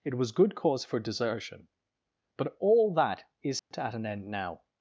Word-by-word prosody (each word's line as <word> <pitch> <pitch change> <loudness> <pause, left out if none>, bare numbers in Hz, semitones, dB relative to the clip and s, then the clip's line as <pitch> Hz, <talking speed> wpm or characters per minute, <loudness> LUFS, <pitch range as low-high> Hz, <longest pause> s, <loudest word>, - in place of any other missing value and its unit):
It 145 -4 -4
was 125 -2 0
good 195 - +5
cause 140 -7 +1
for 125 - -3
desertion. 110 0 -4 0.7
But - - -4
all 215 +1 +6
that 160 -2 +2 0.2
isn't 135 -2 -5
at - - -4
an 115 -1 -6
end 100 -2 -6
now. 95 -5 -6
125 Hz, 175 wpm, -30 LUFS, 110-165 Hz, 0.7 s, all